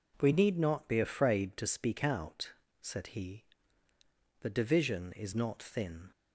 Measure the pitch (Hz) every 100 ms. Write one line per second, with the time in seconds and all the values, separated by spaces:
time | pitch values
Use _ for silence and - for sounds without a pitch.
0 | _ _ 143 156 202 175 156 151 - 113
1 | 107 - 135 104 95 - 107 - 117 104
2 | 147 113 78 - - - _ _ - -
3 | - 113 92 107 _ _ _ _ _ _
4 | _ _ _ _ 113 104 113 165 143 92
5 | 90 92 101 110 117 101 - - 92 82
6 | 90 _ _